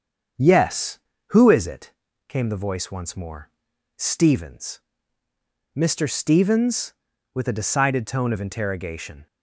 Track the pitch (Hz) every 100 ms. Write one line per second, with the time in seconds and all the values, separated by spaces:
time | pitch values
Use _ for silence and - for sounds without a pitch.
0 | _ _ _ - 139 180 95 - - -
1 | _ _ _ 208 247 143 85 67 - _
2 | _ _ _ 135 117 101 98 92 - 95
3 | 85 - 85 76 - _ _ _ _ _
4 | - - 165 117 78 60 - - _ _
5 | _ _ _ _ _ _ _ 135 160 -
6 | 147 - - 160 196 226 240 226 - _
7 | _ _ _ 131 127 107 101 143 139 131
8 | 110 131 123 104 98 113 101 95 87 80
9 | - 73 73 _